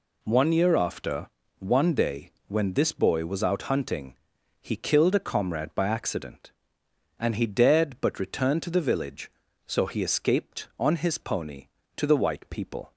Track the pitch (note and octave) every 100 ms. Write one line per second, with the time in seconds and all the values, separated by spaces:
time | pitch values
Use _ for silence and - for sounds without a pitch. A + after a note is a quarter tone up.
0 | _ _ - A#2+ D3+ E3 F3+ D3 F2 -
1 | D#2+ D2 F#2 _ _ _ G2 B2 E3+ B2
2 | D#2+ C#2 - _ _ G#2 G2+ F#2 D#3+ -
3 | G#2+ E2 E2 F#2+ G2 G2+ - C3+ - D#2
4 | C2+ - _ _ _ _ - A2+ - D3+
5 | E3+ F#3+ - A2+ F#2+ D#2+ D#2 - G2 A2
6 | - F#2+ B1 A1+ - _ _ _ _ _
7 | _ _ A#2 G#2+ A#2 G2+ B2 D#3+ D#3 B2+
8 | A2 - F#2+ - C3 D#3+ E3+ F3 C#3 F#2
9 | C#2+ C#2+ - _ _ _ - - F#2 G#2+
10 | F2+ - - C3+ _ - - - B2+ D#3+
11 | E3+ - - G2 D#2 C#2 - _ _ -
12 | D3 D3 F2+ D2+ - - F#2+ A#1+ -